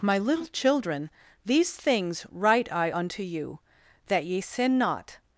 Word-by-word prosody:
My 200 Hz, -1 st, +4 dB
little 305 Hz, +11 st, 0 dB
children, 235 Hz, -, 0 dB, 0.3 s
these 330 Hz, -, +3 dB
things 190 Hz, -, 0 dB
write 220 Hz, +5 st, +3 dB
I 165 Hz, -1 st, +1 dB
unto 175 Hz, +4 st, -4 dB
you, 160 Hz, -4 st, -7 dB, 0.5 s
that 180 Hz, -6 st, +1 dB
ye 185 Hz, +2 st, -2 dB
sin 255 Hz, +6 st, +1 dB
not. 245 Hz, -, -2 dB
200 Hz, 145 wpm, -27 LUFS, 170-260 Hz, 0.5 s, My